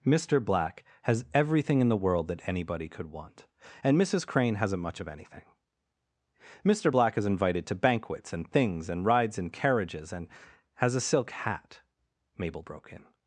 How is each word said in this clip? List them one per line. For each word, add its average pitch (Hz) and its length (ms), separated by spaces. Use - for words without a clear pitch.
Mister 147 360
Black 92 440
has 117 280
everything 151 480
in 123 100
the 110 80
world 90 300
that 85 200
anybody 85 420
could 82 220
want, 78 340
and 143 160
Missus 190 260
Crane 120 300
hasn't 98 280
much 82 180
of 85 80
anything. - 340
Mister 202 260
Black 120 300
is 101 80
invited 90 400
to - 80
banquets - 580
and 82 160
things 92 400
and 90 160
rides 113 360
in 87 100
carriages 92 640
and" 87 160
"Has 123 200
a 131 60
silk 123 320
hat," - 480
Mabel 80 240
broke - 300
in. - 160